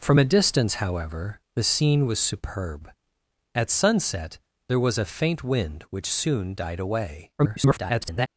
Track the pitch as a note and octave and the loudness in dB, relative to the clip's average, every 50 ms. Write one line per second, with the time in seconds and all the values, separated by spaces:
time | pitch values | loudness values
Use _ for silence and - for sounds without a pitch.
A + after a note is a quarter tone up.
0 | - - C#3+ D3 C#3 C3 E3+ G3+ F#3+ - - C#3+ A#2 G2+ - - G#2 F#2 F2+ E2+ | 4 6 6 6 6 6 4 4 4 4 2 2 2 2 0 -2 -2 -2 -2 -4
1 | D#2+ D#2 D#2 D#2+ F2 G#2+ G#2+ _ _ _ _ A#2+ A2 - - - D3+ D3+ D3 D3 | -4 -6 -6 -6 -6 -8 -8 _ _ _ _ -2 -2 0 0 2 4 4 4 4
2 | C#3+ A#2+ A2 - - - - - - - - G2 F#2 E2+ D2+ D2 D#2 - - _ | 4 2 0 -2 -2 -4 -4 -6 -8 -8 -6 -6 -6 -6 -8 -10 -12 -18 -20 _
3 | _ _ _ _ _ _ _ _ _ _ _ A#2+ A#2 - - - - G#3 A#3 G3 | _ _ _ _ _ _ _ _ _ _ _ -2 -2 0 0 2 4 4 4 2
4 | - - - F2+ D#2+ D#2+ - - _ _ _ _ _ - B2+ B2+ B2 B2+ G#2+ A#2 | 0 -2 -6 -6 -8 -10 -12 -18 _ _ _ _ _ 0 0 2 2 2 2 0
5 | G#2+ - - - D#3+ D#3+ E3+ - B2+ B2 C3+ B2 F#2+ D#2+ D2+ D2+ - _ - G2 | -2 -4 -2 -2 0 0 0 -2 -2 -2 0 0 0 -4 -6 -12 -12 _ -8 -6
6 | F#2 - - - - D#3+ D3 A2 F#2 F#2 G2 - F2 E2+ E2+ F2 F#2 F#2+ G#2+ A2+ | -6 -4 -4 -2 0 0 0 0 -2 -4 -4 -6 -6 -6 -4 -4 -4 -2 -2 -2
7 | G#2+ E2+ D2+ D#2 - _ _ - A2 G#2 G#2+ - - C3+ - - - F#2+ A#2 A#2 | -4 -6 -10 -14 -18 _ _ 2 2 2 2 2 2 2 2 2 0 -2 -2 -2
8 | - - F2 F2 - - _ | -2 -4 -4 -4 -4 -2 _